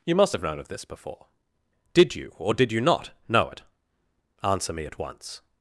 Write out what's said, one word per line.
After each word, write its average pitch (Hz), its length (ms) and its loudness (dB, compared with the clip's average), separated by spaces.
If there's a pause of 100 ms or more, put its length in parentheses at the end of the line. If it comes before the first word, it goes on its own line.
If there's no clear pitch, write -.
You 170 100 0
must 196 180 4
have 95 120 -4
known 76 160 -4
of 71 100 -14
this - 160 -12
before? - 400 -14 (680)
Did - 220 6
you, 69 220 -10
or 98 160 -2
did 123 180 2
you 110 80 -2
not, 143 320 0 (160)
know 110 220 2
it? - 160 -18 (800)
Answer 98 300 -2
me 80 120 -6
at - 140 -14
once." - 420 -12 (200)